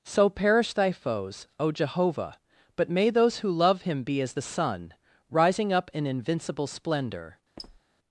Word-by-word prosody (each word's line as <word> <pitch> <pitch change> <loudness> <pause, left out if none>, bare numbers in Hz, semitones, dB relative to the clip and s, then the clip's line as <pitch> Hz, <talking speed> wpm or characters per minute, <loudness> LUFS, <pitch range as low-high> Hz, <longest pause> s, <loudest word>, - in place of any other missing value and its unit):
"So 205 -1 +4
perish 210 +4 +3
thy 195 -2 +2
foes, 100 - -6
O 155 +2 +1
Jehovah! 165 +3 -2 0.4
But 170 0 0
may 190 +7 +3
those 235 0 +4
who 205 -3 -1
love 180 +2 +3
him 160 -7 -3
be 140 +3 -3
as 130 -2 -3
the 145 - -5
sun, 85 -8 -4 0.4
Rising 185 +5 +3
up 180 0 0
in 150 -1 -3
invincible 145 +2 -3
splendor!" 125 - -6
165 Hz, 155 wpm, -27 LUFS, 135-190 Hz, 0.4 s, So